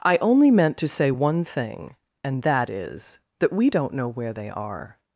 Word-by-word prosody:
I 180 -1 +5
only 260 +9 +6
meant 170 -10 +4
to 160 - -2
say 145 -2 +1
one 150 +6 0
thing, 120 -8 -8 0.3
and 135 -2 -5
that 130 -6 +1
is - - -11 0.2
that - - +2
we 235 +8 +3
don't 165 - 0
know 130 -3 -4
where 115 -1 -7
they 105 -1 -11
are." 105 -2 -11
140 Hz, 200 wpm, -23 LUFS, 120-170 Hz, 0.3 s, only